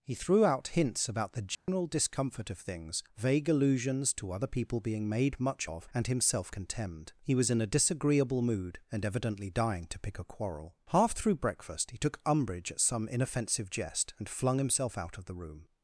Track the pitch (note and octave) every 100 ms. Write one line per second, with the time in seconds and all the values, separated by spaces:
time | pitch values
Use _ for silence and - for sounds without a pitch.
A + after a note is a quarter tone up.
0 | - A#2 - G3+ G3+ C3 - - C#3+ -
1 | - G#2+ G#2 - F#2+ - - F#3 E3+ D3+
2 | - - C3+ - G#2+ F#2+ - F2 D#2+ -
3 | - - A#2+ D3 D3 D3+ C#3 C3 B2+ C3
4 | C#3 - F#2+ F#2 C3 B2+ A2+ A#2 A2 A2
5 | G#2+ G#2+ C#3 C3+ B2+ - - E2 - A#2+
6 | A#2 B2+ - A2 F2+ G2 F#2 - G2+ D#2+
7 | D#2 - - B2+ A#2 A#2 A2 D3 - D#3
8 | D3 C#3+ B2+ B2+ A#2+ G#2 F2+ - _ A2
9 | G#2 G#2+ A#2 G2+ G2+ G#2 A2+ F#2 E2+ -
10 | G#2+ - F2+ - G#2 D2+ D#2+ _ - E3+
11 | A3+ - A3 F3 A#2 - - - - B2
12 | D3+ - - D3+ A2+ F2+ - - - A#2+
13 | A2 A#2+ C3 B2+ A2 - G2+ - F2+ -
14 | - - G#2 - B2+ C3 C#3 - B2+ -
15 | E2+ - F#2 F2+ E2 D2+ D#2 _